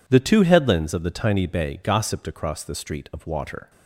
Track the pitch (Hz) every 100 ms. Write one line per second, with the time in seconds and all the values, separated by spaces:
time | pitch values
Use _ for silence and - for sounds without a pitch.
0 | _ 127 - 220 170 175 131 85 78 90
1 | 85 - 110 101 87 90 73 71 - 104
2 | 107 - - - 80 76 - 73 - 71
3 | - 73 - 78 67 - - _